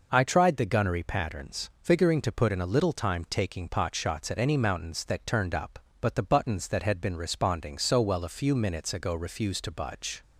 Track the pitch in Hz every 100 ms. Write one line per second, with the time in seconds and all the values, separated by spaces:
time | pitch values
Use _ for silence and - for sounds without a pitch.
0 | _ 127 131 180 180 143 104 107 98 87
1 | - 98 80 80 - - - _ - 175
2 | 175 160 - - 113 92 90 123 175 -
3 | 104 87 87 - 95 95 85 - 82 -
4 | - 76 - 92 131 151 110 87 82 82
5 | - 90 - 117 90 80 - - _ _
6 | 120 - 95 143 135 95 - 98 98 92
7 | 101 85 82 - 101 85 78 71 - 127
8 | 104 90 85 - 139 135 104 82 - 92
9 | 95 85 85 - 107 92 - 82 69 -
10 | - - _